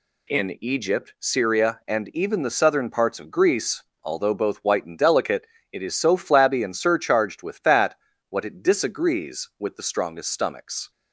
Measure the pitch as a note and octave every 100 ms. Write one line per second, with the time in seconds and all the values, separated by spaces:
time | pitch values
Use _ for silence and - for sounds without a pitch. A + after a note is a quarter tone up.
0 | _ _ _ C#3 G2 - A#2+ C3+ G2 A2
1 | - _ - C3 A2+ A2 A2 A2+ - A2
2 | G2+ D#3+ G3 G#3 B2+ - D#3 D3 A#2+ A#2
3 | A#2 - A#2 E3 F#3 B2 - - _ _
4 | D2+ E2 G2+ G2 G#2+ G2+ G2+ G2+ E2+ E2+
5 | D#3 D3 - G2 _ _ _ F#2+ F#2 -
6 | D#3+ F#3 - C#3 C3+ C3+ G2 F2+ F3 E3+
7 | - A#2+ G#2+ - E2+ - D#3+ C3+ G2 -
8 | _ _ _ G2 G#2 F2+ B2 G3+ C3 G2+
9 | E3+ A#2 D2 B1+ - _ G2+ - - -
10 | F2 E2 - - F#2+ B1+ _ - - _
11 | _